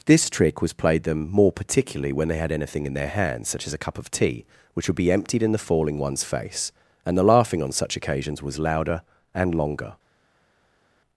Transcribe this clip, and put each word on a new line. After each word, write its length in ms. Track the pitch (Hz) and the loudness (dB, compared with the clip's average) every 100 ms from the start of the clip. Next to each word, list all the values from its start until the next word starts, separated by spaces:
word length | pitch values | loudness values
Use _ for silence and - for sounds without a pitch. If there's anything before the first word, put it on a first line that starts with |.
| - | 6
This 240 | 160 - | 6 4
trick 320 | - 80 - | 2 2 4
was 100 | 82 | -4
played 300 | - 82 80 | 0 2 2
them 260 | 82 78 78 | 0 -4 0
more 220 | 104 98 | 4 4
particularly 600 | - 98 - - 76 69 | 4 0 0 0 -6 -4
when 160 | 69 80 | -2 -2
they 120 | 80 | -2
had 120 | 80 | -2
anything 360 | 76 73 78 71 | -4 -4 -6 -6
in 80 | |
their 140 | 69 71 | -4 -4
hands, 400 | 104 85 60 52 | -2 -2 -2 -6
such 180 | - - | -8 -8
as 60 | |
a 100 | 73 | -6
cup 160 | - - | -6 -8
of 100 | 64 | -10
tea, 360 | - 90 58 - _ _ | 0 0 0 -12 _ _
which 140 | - 92 | -6 -2
would 80 | |
be 160 | 92 87 | 0 2
emptied 320 | 95 - 120 | 2 0 0
in 80 | 110 | 0
the 140 | 107 | 0
falling 340 | - 82 78 73 | 0 0 2 -2
one's 240 | 69 69 | -4 -4
face, 480 | - 65 - - - _ _ _ | -4 -6 -6 -8 -10 _ _ _
and 100 | - | -2
the 80 | 90 | 4
laughing 380 | 98 120 113 87 | 6 6 4 -2
on 100 | 69 | -2
such 240 | - - | -4 -4
occasions 460 | - - 69 73 71 | -4 -4 -4 -4 -6
was 160 | 71 69 | -8 -2
louder 460 | 80 80 80 85 _ _ _ | 0 0 -2 -4 _ _ _
and 180 | 92 90 | -2 0
longer. 400 | 82 76 73 57 - _ _ _ _ _ _ _ _ _ _ _ | 0 -2 -4 -10 -14 _ _ _ _ _ _ _ _ _ _ _